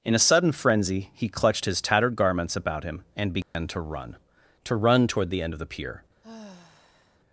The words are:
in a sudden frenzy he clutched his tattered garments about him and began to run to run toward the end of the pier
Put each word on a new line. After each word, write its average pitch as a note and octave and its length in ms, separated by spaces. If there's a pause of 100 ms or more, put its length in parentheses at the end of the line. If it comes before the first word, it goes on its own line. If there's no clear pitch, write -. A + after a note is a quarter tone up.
in A2+ 120
a A2+ 40
sudden E3+ 320
frenzy G2 600
he A2+ 160
clutched - 360
his F#2+ 140
tattered A2+ 360
garments F2+ 400
about D#2+ 280
him - 200 (120)
and G2+ 160
began E2+ 360
to - 120
run D2 360 (480)
to B2 120
run A#2 320
toward F#2+ 220
the F2+ 140
end E2 100
of D#2+ 80
the D2+ 80
pier - 380 (1300)